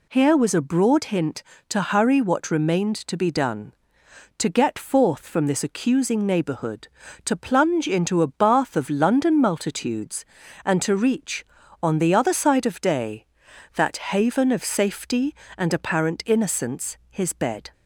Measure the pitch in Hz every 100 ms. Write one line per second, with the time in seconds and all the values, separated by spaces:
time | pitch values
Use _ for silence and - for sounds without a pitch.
0 | _ 254 269 320 226 190 139 170 202 302
1 | - 196 156 - _ - _ 208 175 202
2 | 233 277 202 170 - 160 156 175 208 214
3 | - 175 180 151 131 107 104 _ _ _
4 | _ - - - 208 202 247 - - 269
5 | 226 135 - 170 147 143 147 - 240 262
6 | 262 220 202 180 143 127 120 104 - _
7 | - - - 190 - 262 320 339 - 190
8 | 170 175 156 _ 208 247 269 156 135 147
9 | 160 254 330 311 240 160 160 - 123 110
10 | 104 - - - - - - 185 - 196
11 | 254 220 - - - _ _ - 165 156
12 | 165 196 254 349 302 262 247 - 190 143
13 | 110 107 _ _ _ - - - - -
14 | - 196 226 269 262 220 - - 202 -
15 | - 247 277 - - - 170 170 - 165
16 | 160 165 - 226 196 - 120 135 - -
17 | _ - 180 - 135 107 - _